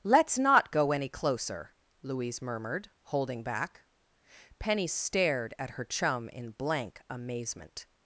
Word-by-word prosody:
"Let's 270 +6 +6
not 275 +1 +8
go 150 -2 +4
any 140 -2 0
closer," - - -3 0.3
Louise 125 -3 -4
murmured, 120 - -5
holding 130 -5 -3
back. - - -4 0.7
Penny 210 -4 +1
stared 155 - +1
at 130 -2 -6
her 125 0 -7
chum 120 +1 0
in 120 -2 -11
blank 135 +2 -3
amazement. 120 -9 -7
130 Hz, 125 wpm, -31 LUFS, 120-160 Hz, 0.7 s, not